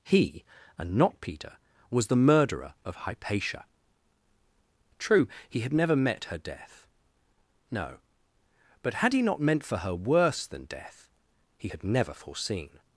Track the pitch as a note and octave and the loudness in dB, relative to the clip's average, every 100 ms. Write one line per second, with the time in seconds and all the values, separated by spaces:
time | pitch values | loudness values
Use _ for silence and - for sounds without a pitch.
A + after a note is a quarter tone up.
0 | - G3 D#2 - _ - - - F2 G2+ | 4 4 4 -4 _ -20 -20 -10 -2 2
1 | F#3 - - D#2 - - _ _ _ A#2+ | 2 0 -12 -12 -16 -20 _ _ _ -2
2 | A2+ B2 C3 D#3 C3+ C2 C#2 - F#2 - | 2 4 6 6 4 -2 -10 -14 -14 -10
3 | - G#2 - G2+ - - - _ _ _ | -10 -8 -4 -4 -4 -10 -18 _ _ _
4 | _ _ _ _ _ _ _ _ _ _ | _ _ _ _ _ _ _ _ _ _
5 | - G#3 C3 - - B2 A#2 D3+ E3 C#3+ | 2 4 4 -4 -8 -6 -2 0 2 2
6 | C3 - - E2+ D2+ C#2+ - - _ _ | 2 -2 -8 -10 -10 -14 -16 -20 _ _
7 | _ _ _ _ _ _ _ A2 C#2 C2 | _ _ _ _ _ _ _ -6 -6 -10
8 | _ _ _ _ _ _ _ _ B2+ - | _ _ _ _ _ _ _ _ -6 0
9 | B3 C4 A#3 E3+ D3 D#3 - - G2 F2 | 0 2 0 2 2 0 -2 -6 -4 -4
10 | G2+ E3 E3+ - - C2+ C2+ C2 - - | 2 4 2 0 -10 -14 -12 -14 -14 -20
11 | - _ _ _ _ _ G2+ - F#2+ B2 | -20 _ _ _ _ _ -12 -6 -2 0
12 | A2 - - C#2+ - G2 D2 - _ | 0 -6 -14 -12 -6 -8 -8 -20 _